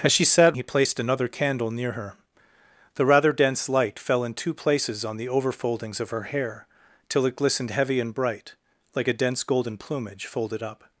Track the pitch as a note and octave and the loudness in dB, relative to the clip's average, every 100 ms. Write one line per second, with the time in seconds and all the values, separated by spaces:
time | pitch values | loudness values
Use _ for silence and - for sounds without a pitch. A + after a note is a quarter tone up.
0 | C#3+ - E3 - E3+ C3 - C#3 C3+ - | 4 4 4 6 6 4 -2 2 2 0
1 | A#2+ C3 B2 - C#3+ C3 A2+ A#2 B2 B2 | -2 0 -2 -2 -2 -2 -4 -4 -6 -6
2 | G2+ - _ _ _ _ _ _ _ - | -10 -14 _ _ _ _ _ _ _ 0
3 | C3 C#3+ D3+ D3 C3+ C3 - C3 A2+ - | 6 6 6 4 2 2 0 2 2 -2
4 | - B2 A#2+ A2+ F3 D3+ D3+ D3 - G#2+ | 0 0 0 -4 -6 -2 0 0 -2 -6
5 | A2 A2 B2 C3 C3 - A#2+ A#2 A2+ G#2 | -6 -6 -2 0 0 -2 -2 -2 -6 -6
6 | A2+ A2+ G2+ C#3+ A#2+ G#2+ - _ _ _ | -4 -4 -4 -4 -4 -8 -20 _ _ _
7 | _ C#3+ C3 B2+ C#3+ - B2 G2+ C3+ C3 | _ 0 0 0 0 0 -2 -2 0 0
8 | A#2 A2 B2+ A2+ - - _ _ _ - | -2 -2 -4 -4 -14 -20 _ _ _ -4
9 | B2 A#2 B2+ B2+ - B2+ A#2 G#2+ - D3 | -2 0 0 -2 -2 -2 -2 -8 -8 -8
10 | G#2 G2 - B2+ A2 A2 A2 A2 _ _ | -8 -12 -8 -6 -4 -6 -8 -12 _ _